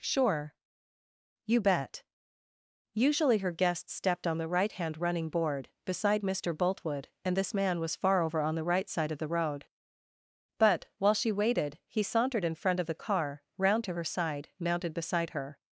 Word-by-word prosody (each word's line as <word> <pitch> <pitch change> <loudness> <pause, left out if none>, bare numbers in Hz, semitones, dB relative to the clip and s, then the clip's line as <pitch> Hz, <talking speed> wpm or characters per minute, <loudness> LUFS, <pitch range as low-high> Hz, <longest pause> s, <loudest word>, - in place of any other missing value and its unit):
"Sure! 160 - +1 0.9
You 235 +2 +3
bet!" 185 -9 +1 0.9
Usually 270 +2 +4
her 190 -3 -1
guests 175 0 0
stepped 180 -2 -1
on 165 -1 0
the 165 - -2
right 180 +5 +2
hand 160 -3 -4
running 170 -1 -1
board, 155 -4 -1 0.2
beside 205 +3 +1
Mister 190 -3 -1
Boltwood, 155 -5 -2
and 185 0 0
this 195 -1 0
man 195 -3 +1
was 165 0 -2
far 190 -2 +3
over 160 -1 0
on 155 +1 0
the 160 - -2
right 175 +3 +1
side 160 -2 -1
of 155 - -5
the 155 - -3
road. 155 -3 -1 0.9
But, 210 -7 +5
while 205 +2 +5
she 220 +1 +1
waited, 205 -9 +1
he 215 - -1
sauntered 230 +1 +1
in 165 -1 0
front 185 +2 0
of 175 - -1
the 165 - -2
car, 150 -8 -2 0.2
round 200 +4 +4
to 185 -5 -4
her 170 0 -3
side, 155 -3 -3
mounted 175 -1 -1
beside 170 0 -1
her. 140 -2 -7
175 Hz, 180 wpm, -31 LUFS, 160-195 Hz, 0.9 s, But